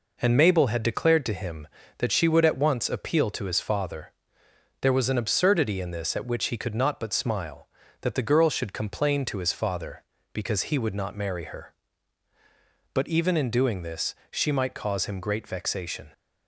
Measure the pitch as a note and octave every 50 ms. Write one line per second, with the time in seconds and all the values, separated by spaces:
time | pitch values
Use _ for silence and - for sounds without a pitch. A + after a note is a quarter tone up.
0 | _ _ _ _ - A#2+ A#2+ B2+ D#3 F#3 F3 E3 C#3+ A2+ A#2+ A#2 A2 A#2 - -
1 | - E3 D#3+ D#3 C3 - G2+ - G2 F2 E2 D#2 D#2 - _ - - - _ -
2 | - A2 - - E3 E3 D#3 D#3+ D#3+ D#3+ - C3 C#3+ D#3 C3+ A#2+ - - - G#2+
3 | - - - D#3+ C3 G#2 - - G#2 F#2+ F2+ - - - G#2+ G2+ F#2+ E2+ E2 D#2
4 | D2+ - _ _ _ _ _ _ _ _ _ _ _ _ _ _ - C3+ B2+ C3
5 | A#2+ A#2 C3 B2+ A2+ - - - - F#3+ G3+ F3 C#3 G#2+ G2+ F#2+ F2+ F2 F2 E2+
6 | D#2+ - - G#2+ G#2+ A#2+ A#2+ A#2 - - B2 A2 - A2+ G#2 A2+ B2+ D3 C#3+ _
7 | A2+ G#2 - - - A#2 A2 G2 F2 D#2 C#2 - - _ _ _ - - _ _
8 | - B2 - - A2+ G#2+ D3 D#3+ E3 D#3 - - B2+ G#2 - - A2+ G2+ - -
9 | D3 D3 C#3+ C#3+ C3 - - G2 F2+ - - - A2+ G2 F2+ F2 E2+ D2 C#2 -
10 | _ _ _ _ _ _ _ - G2+ - G#2+ F#2+ - - D#3 C3+ A2+ A2 F#2+ G2+
11 | G2 G2 - G2+ G#2 G2 F#2 F2 D#2+ - - D#2+ - - _ _ _ _ _ _
12 | _ _ _ _ _ _ _ _ _ _ _ _ _ _ _ _ _ _ _ C3
13 | C#3 - D#3+ D#3+ D#3+ F3+ F3 D#3+ C#3 A#2+ G#2+ A#2+ C3+ B2+ G#2 F#2 E2 E2 E2 D#2+
14 | - - - _ _ _ - - - D3+ C#3+ C3+ C3 C3 - - - G#2 G2+ G2
15 | - - G2+ F#2+ F2+ G#2+ G#2 A2 - - F#2+ F2+ - - - G2 F2 E2+ - -
16 | D#2+ D2+ - _ _ _ _ _ _